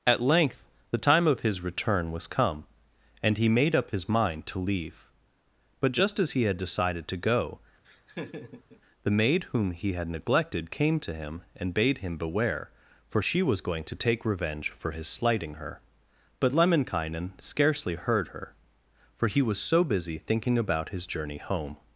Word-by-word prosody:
At 120 0 +6
length 145 +1 +3 0.2
the 120 - 0
time 145 +8 +5
of 140 -6 +3
his 105 -5 0
return 90 -1 -1
was 85 +1 -5
come, 75 -2 0 0.6
and 105 -1 +3
he 115 +1 +3
made 130 +9 +4
up - - +1
his 95 -3 -4
mind 105 -8 +1
to - - -5
leave. 90 -4 -4 0.7
But 135 -1 +2
just 195 - +2
as 185 -6 +2
he 130 - +1
had 100 -4 +1
decided 90 -2 0
to 95 - -4
go, 85 - 0 1.4
the 100 - 0
maid 120 - +3
whom 105 -7 -1
he 95 +3 -3
had 85 -1 -5
neglected 80 0 -1
came 155 +2 +1
to 85 - -6
him 80 +2 -9
and 90 0 -5
bade 130 +5 +3
him 85 -4 -6
beware, 80 0 -2 0.4
for - - +1
she 180 - +2
was 105 - +1
going 80 -4 -4
to - - -5
take 115 -1 +1
revenge 80 -9 -2
for - - -7
his 80 0 -4
slighting 110 -11 +1
her; 75 -1 -11 0.6
but 130 - +2
Lemminkainen 95 - +1
scarcely 145 - +1
heard 85 - 0
her, - - -12 0.6
for 115 - +1
he 140 +6 +2
was 105 -6 0
so 165 +1 +5
busy 85 - -2
thinking 115 +2 0
about 95 -9 0
his 90 -3 -4
journey 75 -4 -5
home. 75 -6 -5
100 Hz, 175 wpm, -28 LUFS, 85-125 Hz, 1.4 s, At